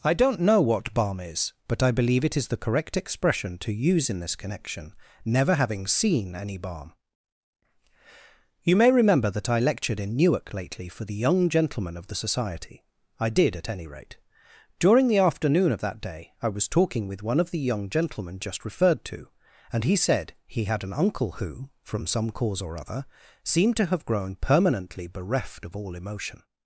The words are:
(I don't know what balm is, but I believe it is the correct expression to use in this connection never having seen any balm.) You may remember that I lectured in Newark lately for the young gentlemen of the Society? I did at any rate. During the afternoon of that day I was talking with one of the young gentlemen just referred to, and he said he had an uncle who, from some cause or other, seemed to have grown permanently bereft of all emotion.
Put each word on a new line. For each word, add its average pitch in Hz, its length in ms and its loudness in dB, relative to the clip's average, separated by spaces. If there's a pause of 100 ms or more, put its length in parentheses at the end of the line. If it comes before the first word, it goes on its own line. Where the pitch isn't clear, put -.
(I 160 120 2
don't 240 240 4
know 202 220 6
what 113 340 0
balm 101 240 0
is, 85 340 -6 (140)
but 120 160 0
I 127 80 4
believe 123 340 2
it 156 100 -2
is - 120 -2
the - 160 -4
correct 127 340 -2
expression 120 600 -2
to - 120 -6
use 139 380 2
in 95 100 -4
this 85 160 -6
connection - 600 -10 (280)
never 131 300 2
having 110 320 0
seen 104 500 0
any 98 220 -8
balm.) 85 380 -10 (1700)
You 170 120 4
may 233 160 6
remember 202 380 4
that 101 180 -4
I 120 120 2
lectured 120 400 0
in 104 160 -6
Newark 139 400 2
lately 90 340 -10
for - 160 -10
the 104 80 -8
young 160 360 2
gentlemen 135 480 0
of 85 100 -14
the 85 80 -10
Society? - 680 -6 (360)
I 113 100 0
did 110 260 2
at - 140 -8
any 92 160 -6
rate. 69 320 -16 (600)
During 240 280 6
the 220 120 4
afternoon 170 520 4
of 101 100 -2
that 104 200 -6
day 82 400 -12
I 123 60 -2
was 104 200 -2
talking 131 400 2
with 98 140 -8
one 117 180 0
of 175 120 0
the 170 80 -4
young 110 280 -2
gentlemen 95 520 -4
just - 260 -8
referred 170 400 2
to, - 240 -12 (420)
and 113 120 0
he 160 120 2
said 113 380 0 (140)
he 117 160 -4
had 104 200 -2
an 98 100 -8
uncle 135 400 0
who, 92 360 -8 (140)
from - 240 -6
some 113 240 -2
cause 104 280 -4
or 85 160 -8
other, 104 300 -8 (380)
seemed 214 340 2
to 214 80 4
have 160 220 -2
grown 95 280 -2
permanently 113 680 2
bereft 92 580 -6
of 87 120 -12
all 101 180 -8
emotion. 98 480 -10 (240)